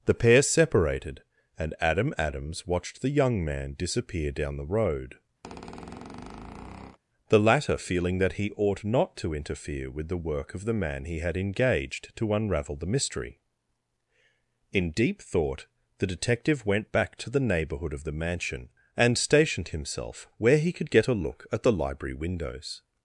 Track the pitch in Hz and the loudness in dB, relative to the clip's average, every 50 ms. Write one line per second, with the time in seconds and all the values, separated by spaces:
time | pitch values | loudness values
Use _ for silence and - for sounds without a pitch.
0 | _ - 101 - - 117 117 131 139 - - 165 160 - - 113 82 73 67 65 | _ 0 0 4 6 8 8 8 8 6 4 4 4 6 6 4 4 4 0 -2
1 | - 76 69 - _ _ _ _ _ _ _ - 82 78 - - 85 80 80 90 | -4 -8 -10 -10 _ _ _ _ _ _ _ -4 -4 -4 -2 0 2 4 4 4
2 | 117 - - - 78 76 69 69 69 76 82 - - 87 87 87 - - - - | 2 2 0 0 -2 0 -2 -4 -6 -6 -8 -8 -2 -2 -2 -2 -2 -6 -10 -4
3 | - 131 147 143 135 127 120 98 82 76 71 69 69 69 69 - 90 87 - 123 | -4 0 4 4 4 4 4 2 0 0 -2 -2 -4 -6 -4 -4 -4 -2 -2 -4
4 | - - - 85 76 71 67 - 73 71 71 71 71 76 98 110 110 92 73 67 | -4 -2 -4 -2 -2 -2 -2 -2 -4 -4 -4 -6 -6 -2 -2 0 0 0 0 -2
5 | 65 64 - _ _ _ _ _ - - - - - - - - - - - - | -6 -10 -16 _ _ _ _ _ -20 -18 -16 -16 -16 -14 -16 -14 -14 -14 -14 -14
6 | - - - - - - - - - - - - - - - - - - - _ | -14 -14 -14 -14 -14 -14 -14 -14 -14 -14 -16 -16 -16 -16 -16 -16 -16 -18 -20 _
7 | _ _ _ _ _ _ 110 107 104 110 120 151 - - 80 - - - 90 87 | _ _ _ _ _ _ 4 6 8 6 6 4 4 0 -2 -4 -2 -2 0 0
8 | 87 90 90 92 95 92 - - 101 104 - - 104 101 98 - - 104 113 139 | 2 0 2 2 0 0 0 -2 -4 -4 -2 0 0 0 0 0 -2 0 2 2
9 | 185 - _ - - 87 78 76 69 - 78 - - - 73 67 65 65 65 76 | 0 0 _ -8 -6 -4 -4 -4 -6 -6 -8 -8 -8 -8 -8 -6 -8 -8 -8 -8
10 | 80 80 92 87 80 82 76 71 69 - - 92 98 113 113 107 90 76 69 67 | -6 -4 -4 -4 -2 -4 -4 -4 -4 -8 -12 -8 -4 -4 -2 -2 -2 -2 -4 -6
11 | 67 85 85 78 82 87 82 92 95 101 95 - 127 131 107 76 69 67 - - | -6 -8 -6 -4 -4 -4 -2 -2 -4 -2 -2 0 2 2 2 0 -2 -4 -10 -14
12 | - - _ - 117 104 104 104 110 104 90 73 71 - 73 71 82 87 110 139 | -14 -16 _ -6 -2 0 0 0 0 0 0 -2 -2 -4 -8 -6 -4 -2 -2 -2
13 | - - - 73 60 60 - _ _ _ _ _ _ _ _ _ _ _ _ _ | -2 -2 -6 -8 -8 -8 -12 _ _ _ _ _ _ _ _ _ _ _ _ _
14 | _ _ _ _ _ _ _ _ _ _ _ _ _ _ - 98 87 82 78 - | _ _ _ _ _ _ _ _ _ _ _ _ _ _ 0 0 0 2 2 2
15 | 117 175 202 - - - - 90 78 69 67 - - _ _ _ _ _ _ _ | 2 2 0 -4 -10 -2 0 0 0 0 -4 -8 -12 _ _ _ _ _ _ _
16 | 101 92 90 - - - 120 - _ 156 156 127 104 101 98 107 104 _ - 107 | -4 -4 -2 -4 0 0 0 0 _ 0 0 0 0 0 0 0 -2 _ 0 0
17 | 101 - - - - 110 120 139 135 113 92 82 80 76 78 69 85 76 73 69 | 0 0 -4 -14 -12 -2 -2 0 2 2 2 2 0 -2 -4 -6 -4 -6 -6 -6
18 | 73 76 73 78 82 85 87 85 - - - 64 64 - _ _ _ _ _ - | -6 -6 -4 -2 -2 -2 -2 -4 -4 -8 -8 -10 -12 -16 _ _ _ _ _ 4
19 | 117 123 120 - - - - - 160 - - - 85 - - 78 69 - - - | 4 4 4 2 2 4 6 6 6 4 0 -6 -6 -6 -6 -6 -6 -6 -8 -8
20 | 58 58 - - - _ _ _ 104 117 143 151 151 180 - - 175 - - 113 | -8 -8 -10 -14 -18 _ _ _ 4 6 6 6 4 0 -2 -2 -6 6 6 6
21 | 110 - 127 101 80 67 - _ - - - 110 - 127 110 82 69 67 69 - | 6 6 0 0 0 -4 -6 _ -8 -6 -6 2 4 4 4 4 0 -2 -2 -4
22 | - 67 65 65 78 87 92 85 80 64 60 67 - - - - _ _ _ _ | -6 -8 -6 -4 -4 -4 -2 -4 -4 -6 -8 -10 -12 -14 -14 -16 _ _ _ _